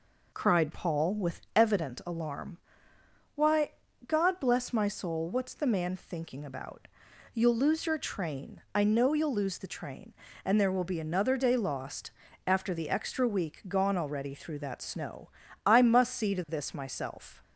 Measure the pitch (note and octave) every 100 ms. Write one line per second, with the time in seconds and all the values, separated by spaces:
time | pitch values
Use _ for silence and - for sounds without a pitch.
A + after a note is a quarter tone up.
0 | _ _ _ - G#3+ F3 D#3+ - F3+ D3
1 | D#3+ G#3+ F3+ - - - A3+ G3 C#3+ B2
2 | - E3 D#3 C#3+ C#3+ E3+ _ _ - -
3 | _ _ _ - D4+ D#4 D4 _ _ _
4 | - D#4 F4 F4+ B3 B3 - A3+ G3+ -
5 | F3 D#3+ E3 A#3 B3+ - C4+ G3 F3+ F3+
6 | - E3 E3 C#3 D3 - - - - _
7 | - - - A#3 A#3+ A#3 C#4+ D#4+ - D#4
8 | - - E3+ C3+ - F3+ _ G#3 G#3 A3
9 | B3+ D4+ D#4 G#3+ G3 - F#3 - D3+ C3+
10 | - - - - - G#3+ G3 F#3+ F3 E3+
11 | D#3 F3 G#3+ C4 B3 B3 F#3+ C3+ C3+ -
12 | - _ - - - F#3+ - E3+ E3 G3
13 | - - B3 G3+ D#3+ - F#3 F#3+ G3 F#3+
14 | D3 C#3+ C#3 C#3 - D3 C#3+ - - E3
15 | C3+ - - - - - G3 A#3 B3 A#3
16 | B3 - G#3 F#3 E3 D#3 - D3+ C3+ -
17 | B2+ - - - _